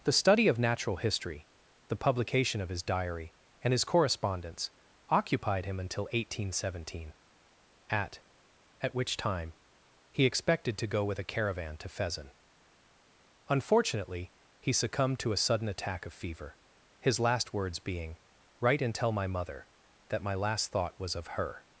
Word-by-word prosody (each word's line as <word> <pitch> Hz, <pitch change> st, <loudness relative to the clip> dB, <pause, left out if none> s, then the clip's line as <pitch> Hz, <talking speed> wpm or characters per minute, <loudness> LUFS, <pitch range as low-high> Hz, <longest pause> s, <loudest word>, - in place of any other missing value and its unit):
The 145 Hz, -, +3 dB
study 200 Hz, -, +8 dB
of -, -, +5 dB
natural 120 Hz, 0 st, +1 dB
history, 90 Hz, -8 st, -2 dB, 0.4 s
the -, -, -2 dB
publication 125 Hz, -3 st, +2 dB
of 95 Hz, -2 st, -4 dB
his 90 Hz, -2 st, -3 dB
diary, 85 Hz, -3 st, -3 dB, 0.3 s
and 120 Hz, -, +2 dB
his 125 Hz, -2 st, +5 dB
correspondence, 100 Hz, -, +2 dB, 0.4 s
occupied 95 Hz, -2 st, +2 dB
him 95 Hz, -1 st, -4 dB
until 95 Hz, +2 st, -5 dB
eighteen 110 Hz, -3 st, -2 dB
seventeen, 85 Hz, -3 st, -4 dB, 0.7 s
at -, -, -1 dB, 0.6 s
at -, -, -2 dB
which 125 Hz, 0 st, +1 dB
time 85 Hz, -6 st, -3 dB, 0.6 s
he 140 Hz, -, +5 dB
expected 130 Hz, -, +2 dB
to 115 Hz, -2 st, -3 dB
go 105 Hz, -2 st, +2 dB
with 100 Hz, -1 st, -2 dB
a 95 Hz, -, -7 dB
caravan 90 Hz, -8 st, -2 dB
to -, -, -11 dB
Fezzan. -, -, -4 dB, 1.2 s
Unfortunately 110 Hz, -, +2 dB, 0.3 s
he -, -, 0 dB
succumbed 135 Hz, -2 st, +2 dB
to 115 Hz, -, 0 dB
a 95 Hz, -, +4 dB
sudden 115 Hz, -2 st, +2 dB
attack 90 Hz, -1 st, -5 dB
of 85 Hz, -, -13 dB
fever, 80 Hz, -1 st, -10 dB, 0.4 s
his -, -, +3 dB
last 120 Hz, 0 st, +2 dB
words 95 Hz, -5 st, -2 dB
being, 85 Hz, -4 st, -7 dB, 0.4 s
"Write 125 Hz, +5 st, +4 dB
and 120 Hz, -4 st, 0 dB
tell 115 Hz, +1 st, +1 dB
my 100 Hz, -3 st, -1 dB
mother 90 Hz, -1 st, -6 dB, 0.4 s
that -, -, -3 dB
my 100 Hz, -1 st, -2 dB
last 105 Hz, +2 st, 0 dB
thought -, -, -2 dB
was 95 Hz, -2 st, -2 dB
of 85 Hz, -1 st, -8 dB
her." -, -, -4 dB
100 Hz, 155 wpm, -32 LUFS, 90-120 Hz, 1.2 s, study